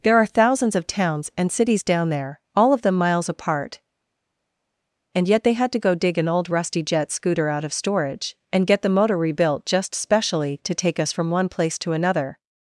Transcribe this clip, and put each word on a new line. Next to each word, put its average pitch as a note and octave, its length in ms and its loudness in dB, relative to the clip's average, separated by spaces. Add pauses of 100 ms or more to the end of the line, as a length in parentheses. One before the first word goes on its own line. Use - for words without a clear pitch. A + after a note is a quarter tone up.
"There A3+ 140 4
are A3 80 6
thousands A#3 500 2
of F3 120 -2
towns D#3+ 500 -2
and F3+ 140 0
cities A3+ 320 0
down E3+ 260 0
there, C#3 300 -6 (160)
all A#3+ 180 6
of C4 80 0
them F#3+ 140 2
miles F3 340 0
apart, D3+ 500 -6 (1400)
and F3+ 120 0
yet G#3+ 180 2
they A#3 100 4
had B3 180 0
to A#3 60 -2
go F#3 160 2
dig F3 240 0
an E3 100 0
old F3 220 -2
rusty E3+ 320 -2
jet D#3 280 -2
scooter E3 380 0
out D3 160 -2
of C#3+ 80 -8
storage D#3+ 640 -4 (160)
and F#3 140 2
get G3+ 160 2
the F#3+ 80 0
motor G3 260 2
rebuilt D#3+ 480 0
just - 300 -2
specially D#3 680 -2
to F3 120 -4
take E3+ 240 -2
us D#3 140 -2
from E3 180 -4
one F3+ 180 0
place E3 300 -2
to E3 140 -4
another. D#3+ 460 -2 (220)